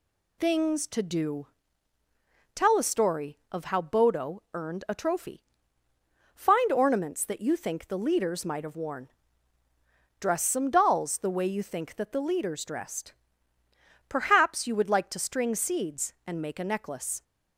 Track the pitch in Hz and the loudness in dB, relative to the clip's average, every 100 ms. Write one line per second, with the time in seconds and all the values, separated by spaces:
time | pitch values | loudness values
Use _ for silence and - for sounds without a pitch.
0 | _ _ _ _ 330 320 311 311 - - | _ _ _ _ 2 2 2 0 -2 -4
1 | 180 165 156 147 143 _ _ _ _ _ | -2 -2 -2 -4 -10 _ _ _ _ _
2 | _ _ _ _ _ - 415 440 - - | _ _ _ _ _ 2 4 6 4 2
3 | 208 160 147 - _ 180 - 190 165 220 | 2 2 -6 -12 _ -8 -2 -2 2 6
4 | 233 160 135 180 _ 170 160 180 - 208 | 6 4 -6 -8 _ -6 -6 -6 -6 -4
5 | 320 349 - - _ _ _ _ _ _ | -2 -2 -6 -16 _ _ _ _ _ _
6 | _ _ _ _ - 427 480 254 269 220 | _ _ _ _ 4 4 6 4 4 4
7 | 160 - - 202 220 349 190 165 - 190 | 0 -6 -6 -4 0 0 -2 -6 -4 -4
8 | 240 349 180 175 175 151 156 160 156 139 | 0 0 0 -2 -4 -6 -8 -8 -8 -8
9 | 131 _ _ _ _ _ _ _ _ _ | -12 _ _ _ _ _ _ _ _ _
10 | _ _ 196 170 - 262 269 349 392 180 | _ _ 0 0 0 0 0 2 2 2
11 | 151 - 196 185 185 196 196 180 160 - | -2 -4 -2 -2 -2 -2 -6 -8 -8 -8
12 | 208 277 285 359 196 151 - 135 101 - | -6 -4 -2 -2 -2 -6 -8 -8 -8 -12
13 | - _ _ _ _ _ _ _ _ _ | -14 _ _ _ _ _ _ _ _ _
14 | _ 269 - 403 320 - 240 214 196 202 | _ -4 4 6 6 0 -2 0 4 2
15 | 185 190 - 262 233 214 - 359 175 147 | 2 -8 -4 -2 -2 -2 -2 -2 -4 -4
16 | - _ - 170 151 147 185 214 - 131 | -8 _ -8 -6 -4 -6 -4 -4 -6 -8
17 | - - _ _ _ | -6 -8 _ _ _